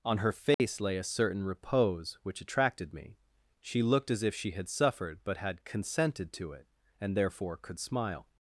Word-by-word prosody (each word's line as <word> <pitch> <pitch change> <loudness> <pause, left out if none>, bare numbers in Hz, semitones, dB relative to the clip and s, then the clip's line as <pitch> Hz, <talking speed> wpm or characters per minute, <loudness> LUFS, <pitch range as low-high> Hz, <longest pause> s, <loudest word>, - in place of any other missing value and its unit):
On 115 -2 +2
her 110 +1 +3
face 125 -3 +3
lay 95 -2 0
a 95 - -4
certain 100 0 +1
repose 95 - +1
which 95 -1 -7
attracted 125 - +1
me. - - -14 0.4
She 120 -1 0
looked 135 +3 +4
as 115 -3 +1
if 105 - +3
she 105 - -3
had 95 -1 -7
suffered 95 - +1
but 100 -1 -2
had 95 -3 -5
consented 110 - -1
to - - -7
it, - - -18 0.3
and 100 -1 -2
therefore 95 -3 0
could - - -12
smile. - - -3
100 Hz, 185 wpm, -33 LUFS, 95-120 Hz, 0.4 s, looked